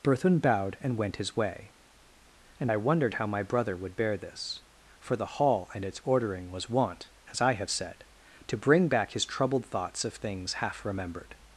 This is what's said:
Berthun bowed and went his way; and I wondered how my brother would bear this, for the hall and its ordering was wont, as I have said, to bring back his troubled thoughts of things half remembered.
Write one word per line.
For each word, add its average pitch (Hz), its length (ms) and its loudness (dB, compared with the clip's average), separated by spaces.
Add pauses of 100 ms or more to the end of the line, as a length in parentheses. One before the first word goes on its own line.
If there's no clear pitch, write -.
Berthun 156 360 4
bowed 98 420 2
and 123 160 -2
went 104 200 -2
his - 180 -6
way; 101 380 -2 (840)
and 123 120 0
I 110 80 2
wondered 127 380 2
how 110 120 -2
my 101 160 -2
brother 110 320 0
would 92 220 -8
bear 107 200 0
this, - 440 -10 (400)
for - 160 -2
the 104 100 -4
hall 120 480 2
and 85 100 -6
its 95 200 -8
ordering 101 460 0
was 92 180 -8
wont, 113 400 -2 (200)
as - 120 -6
I 127 120 4
have 95 180 -4
said, - 340 -6 (420)
to - 100 -2
bring 151 320 6
back 113 220 2
his 113 140 -2
troubled 131 420 0
thoughts - 380 -6
of 113 100 -4
things 92 400 -6
half - 320 -6
remembered. 92 500 -6 (220)